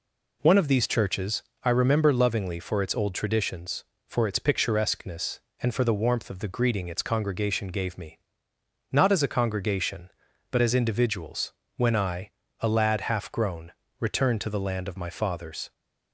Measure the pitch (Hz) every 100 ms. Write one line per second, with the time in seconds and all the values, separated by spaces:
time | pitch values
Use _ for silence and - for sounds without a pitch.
0 | _ _ _ _ 156 196 151 131 - -
1 | 101 - 95 - _ _ 123 123 127 147
2 | 151 123 123 110 92 85 - 104 98 -
3 | 104 90 104 110 - 87 87 - _ _
4 | _ - 110 - - - - 107 107 -
5 | 95 85 - - _ _ 123 - 117 104
6 | 117 123 - 92 98 - 123 104 87 82
7 | - 113 98 95 104 - 95 92 92 -
8 | 80 - _ _ _ _ _ _ _ 135
9 | 190 185 139 - 117 104 98 98 - 87
10 | 87 _ _ _ _ 123 120 123 113 104
11 | 120 101 78 - - _ _ - 120 113
12 | 95 87 92 _ _ _ 110 110 110 107
13 | - 110 - - 104 85 85 _ _ _
14 | 113 - 131 113 110 101 98 92 92 92
15 | 87 - 101 87 82 - - _ _ _
16 | _